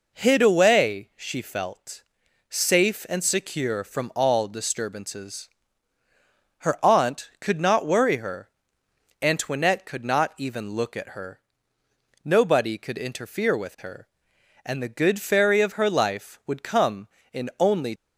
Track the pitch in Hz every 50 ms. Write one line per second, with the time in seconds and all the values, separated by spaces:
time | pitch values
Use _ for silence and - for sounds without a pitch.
0 | _ _ _ - - 240 269 269 247 220 180 165 180 208 240 220 143 110 101 98
1 | 104 _ _ _ - - - 131 - - - 104 95 92 - _ _ - - -
2 | _ _ _ _ _ _ _ _ _ _ - - - - 180 175 185 214 202 -
3 | - - 175 180 - - - 196 - - - 156 135 120 110 101 98 - - 139
4 | 123 117 - 120 131 135 123 113 107 101 104 113 - - - - 113 104 98 104
5 | 101 - - 101 98 98 - - - _ _ _ _ _ _ _ _ _ _ _
6 | _ _ _ _ _ _ _ _ _ _ _ _ - 165 - - - 180 226 190
7 | 131 120 143 - - - _ _ - - 196 151 165 185 214 220 - 151 175 220
8 | 262 247 160 120 113 98 90 92 98 _ _ _ _ _ _ _ _ _ _ _
9 | _ _ _ _ - 151 160 - - - 139 139 160 180 190 185 _ - - 127
10 | 117 123 127 143 156 151 - - 139 131 120 120 107 104 104 110 117 - - 107
11 | - - - 104 95 92 95 _ _ _ _ _ _ _ _ _ _ _ _ _
12 | _ _ _ _ _ 147 170 214 240 170 160 127 113 113 110 107 - - 117 -
13 | 123 127 123 - 120 - - - 214 226 165 110 98 90 - - - 92 92 -
14 | - _ _ _ _ _ _ _ _ _ _ _ _ - 131 135 123 117 113 -
15 | 151 180 208 202 - - 202 196 202 208 202 208 208 202 - 214 214 214 185 139
16 | 110 101 98 101 - - - _ _ - 139 139 - - 214 233 185 120 104 98
17 | 104 _ _ _ _ _ - 131 123 123 _ - 170 202 208 180 139 117 113 _
18 | _ _ _